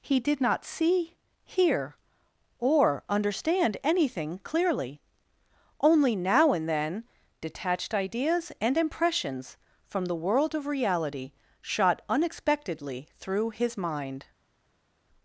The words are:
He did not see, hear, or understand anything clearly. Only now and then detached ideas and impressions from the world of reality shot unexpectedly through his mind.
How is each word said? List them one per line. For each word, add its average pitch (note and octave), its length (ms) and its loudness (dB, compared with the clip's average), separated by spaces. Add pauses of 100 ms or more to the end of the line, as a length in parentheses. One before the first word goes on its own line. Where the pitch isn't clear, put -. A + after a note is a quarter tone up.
He C4+ 160 2
did D4 220 0
not A3+ 240 0
see, E4+ 500 0 (300)
hear, E3+ 500 2 (600)
or A#3+ 500 2
understand G#3 760 0
anything A3+ 560 -2
clearly. G#3+ 600 -2 (840)
Only C#4+ 340 6
now G#3 380 4
and D#3+ 160 -2
then D#3 340 -2 (380)
detached F3+ 520 -4
ideas B3 580 -2 (100)
and C4 160 2
impressions D#4 800 -2 (280)
from F#3 200 -2
the F3 100 -2
world A3+ 400 0
of C#4 100 -4
reality F3 680 -2 (280)
shot - 480 0
unexpectedly E3 1000 -2 (100)
through G#3 300 -2
his A#3 260 -4
mind. C#3+ 500 -6 (1000)